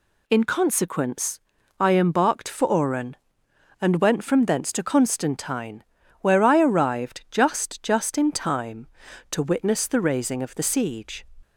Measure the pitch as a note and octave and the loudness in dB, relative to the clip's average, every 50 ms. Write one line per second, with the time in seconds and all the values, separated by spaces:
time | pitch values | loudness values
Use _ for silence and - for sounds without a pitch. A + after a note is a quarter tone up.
0 | _ _ _ _ _ _ A3 A3 A3+ - - E4+ F#4 D4+ - - - - - - | _ _ _ _ _ _ 2 2 2 2 0 0 0 0 2 0 -2 -2 -2 -4
1 | C3+ B2 B2 - - - - - _ _ _ _ _ _ _ _ F#3+ F#3+ F#3+ F#3 | -2 -2 -4 -6 -8 -8 -8 -12 _ _ _ _ _ _ _ _ 2 4 4 4
2 | F3+ F3+ D#3+ F3 F3+ G#3 - - - - - - C4+ - A3 E3+ D3 C3+ C3 B2+ | 4 2 2 2 2 2 0 -2 -8 -16 -4 -2 0 2 2 0 0 0 -2 -4
3 | B2 B2 B2+ _ _ _ _ _ _ _ _ _ _ _ _ _ F#3+ F#3 F3+ E3+ | -6 -8 -12 _ _ _ _ _ _ _ _ _ _ _ _ _ 0 0 2 4
4 | F#3+ G#3 A#3+ G3+ - - C4+ C4+ A#3+ - D#3+ C#3 - - - - F3+ - - C#4+ | 4 2 2 0 -2 0 2 2 4 2 0 -2 -2 -4 -6 -6 -4 0 2 2
5 | B3+ A3+ - - F3 D3+ C3+ - - - C3+ A#2+ A#2 A2+ G#2+ A2 _ _ _ _ | 2 2 0 -2 -2 -4 -4 -4 -6 -8 -8 -8 -8 -12 -14 -16 _ _ _ _
6 | _ _ _ _ - F#3+ F#3+ F#3+ G#3+ A#3+ C#4+ E4 E4 C#4 G3+ E3+ C#3+ B2+ B2 A#2+ | _ _ _ _ 0 2 4 6 6 6 6 6 4 4 4 2 2 2 0 -4
7 | B2 - - - - _ - G#3 B3 D4+ - - - - - - - - G#3+ A3+ | -6 -8 -10 -20 -20 _ 0 2 2 2 2 -4 -8 -8 -10 -10 -2 0 0 0
8 | - - - D4 D4 D4+ C#4+ - - E3+ C#3+ B2+ A#2 A2+ A2 A2+ A#2+ - _ _ | 0 -2 -2 0 0 0 0 -2 -4 -4 -4 -4 -4 -8 -12 -14 -16 -18 _ _
9 | - - - - _ _ - - C#3+ C#3 E3+ - - G3+ A3 - - - - A#3+ | -20 -20 -20 -20 _ _ -4 -4 0 0 -2 0 2 0 0 0 -2 0 0 2
10 | F#3+ D#3 C3+ B2+ A#2+ - C3 B2+ C3 B2+ - - D#3 - - F3+ A#3 D#3+ A#2+ A2 | 2 2 0 0 -2 -4 -4 -6 -6 -6 -6 -6 -4 -2 0 -2 -2 -2 -4 -8
11 | G#2+ - - - - - - - - _ _ | -12 -14 -16 -16 -16 -20 -20 -20 -20 _ _